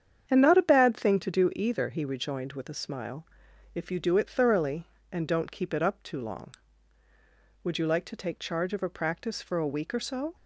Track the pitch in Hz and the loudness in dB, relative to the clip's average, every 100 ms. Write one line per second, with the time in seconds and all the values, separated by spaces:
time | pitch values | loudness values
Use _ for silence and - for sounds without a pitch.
0 | _ _ _ 262 277 359 349 269 254 - | _ _ _ 6 8 6 8 6 6 4
1 | 208 196 190 185 185 - 214 226 120 123 | 2 2 2 2 2 2 -2 0 -2 -2
2 | 143 131 - 135 131 139 127 147 - 135 | -4 -4 -4 -6 -6 -8 -10 -10 -8 -8
3 | 110 139 - - - - - 175 - 180 | -8 -10 -14 -20 -20 -20 -10 -10 -6 -2
4 | 175 185 226 - 247 202 147 151 - _ | 2 2 0 2 4 4 0 -4 -10 _
5 | _ 175 160 165 - - 175 151 170 - | _ -6 -2 -2 -2 -6 -4 0 -2 -2
6 | - 147 113 87 - - _ _ _ _ | -10 -8 -8 -8 -12 -20 _ _ _ _
7 | _ _ _ _ _ _ 180 165 160 165 | _ _ _ _ _ _ -8 -2 0 0
8 | 170 220 175 - - 165 180 196 180 - | -2 -8 -8 -8 -6 -4 -4 -4 -6 -2
9 | 160 170 233 214 - 175 151 147 156 240 | -4 -4 -8 -10 -4 -2 -2 -4 -4 -6
10 | - 254 302 359 | -6 -6 -8 -8